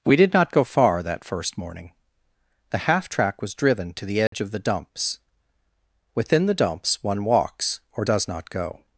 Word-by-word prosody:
We 135 - +6
did 190 +4 +6
not 180 -3 +4
go 145 - +5
far 90 -7 +3
that 85 0 -6
first - - -5
morning. 85 0 -12 0.8
The - - -1
half 175 +4 +1
track 100 0 -1
was 105 -1 -6
driven 100 -11 0
to 95 - -9
the 100 +2 -2
edge 110 0 0
of 100 -1 -5
the 105 - -6
Dumps. 95 - -2 1.0
Within 160 +5 +2
the 205 - +1
Dumps - - +2
one 100 0 -3
walks 115 +3 +1
or - - -4
does - - +1
not - - -9
go. - - -7
105 Hz, 185 wpm, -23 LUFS, 95-155 Hz, 1.0 s, We